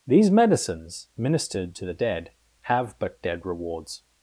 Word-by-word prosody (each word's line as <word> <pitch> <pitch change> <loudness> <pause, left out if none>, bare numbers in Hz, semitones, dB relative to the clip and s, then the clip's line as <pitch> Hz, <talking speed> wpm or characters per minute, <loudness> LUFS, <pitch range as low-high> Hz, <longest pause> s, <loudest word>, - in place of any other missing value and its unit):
These 205 -1 +7
medicines, 165 - +3
ministered 115 - -2
to 95 - -9
the 90 - -6
dead, - - -3 0.3
have 120 -4 0
but - - -5
dead 85 +1 -4
rewards. 85 -3 -7
95 Hz, 140 wpm, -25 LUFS, -, 0.3 s, These